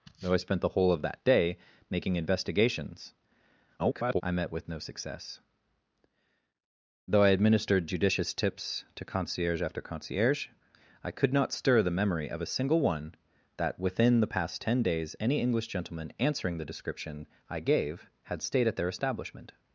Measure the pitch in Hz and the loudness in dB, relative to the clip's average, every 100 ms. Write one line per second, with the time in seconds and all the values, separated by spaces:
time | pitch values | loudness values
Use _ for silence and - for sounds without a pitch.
0 | - _ 92 92 - 95 90 101 92 85 | -20 _ 0 0 2 0 2 4 4 4
1 | 78 - - 123 85 90 - _ _ 95 | 0 0 4 4 4 -2 -14 _ _ -2
2 | 98 90 82 92 - 85 120 - 78 - | 0 -2 0 0 0 2 2 0 -8 -12
3 | - _ _ _ _ _ _ _ 110 - | -18 _ _ _ _ _ _ _ -2 -2
4 | - 90 90 90 82 82 - 80 - - | -2 -2 0 -2 -2 -6 -6 -10 -10 -10
5 | - 85 - - _ _ _ _ _ _ | -10 -10 -14 -18 _ _ _ _ _ _
6 | _ _ _ _ _ _ _ _ _ _ | _ _ _ _ _ _ _ _ _ _
7 | - 101 101 95 107 110 - 98 82 87 | 2 6 6 6 6 4 4 2 2 0
8 | 98 - 87 - 98 - - - - - | 2 2 -4 -2 -2 -2 -12 -12 -12 -14
9 | - 98 87 - 85 82 80 - - 80 | -4 -4 -4 -2 -2 0 -2 -6 -8 -10
10 | - 92 120 147 - _ _ _ _ _ | -6 0 0 0 -6 _ _ _ _ _
11 | 90 - 127 139 - - - 120 90 87 | -10 -2 0 0 -2 -2 2 4 4 2
12 | 104 85 67 80 85 - 135 165 127 78 | 0 0 -4 -6 -6 -4 0 2 2 0
13 | 78 - _ _ _ - 82 - 90 - | -6 -14 _ _ _ -4 -4 0 -2 2
14 | 120 120 107 95 85 - - 123 98 82 | 4 4 2 0 -4 -4 -2 0 2 0
15 | 78 - 113 143 123 117 110 92 82 82 | -2 -4 -2 0 0 -2 -2 -6 -6 -8
16 | 80 - 135 147 92 85 76 - - - | -8 -2 -2 0 -4 -4 -6 -6 -8 -6
17 | 78 76 76 _ _ 85 80 143 76 78 | -8 -10 -12 _ _ -4 0 2 0 -6
18 | - _ - 85 - 131 113 95 90 - | -14 _ -8 -8 -2 0 2 2 -2 -2
19 | 135 104 - - - _ _ | -4 -4 -8 -14 -20 _ _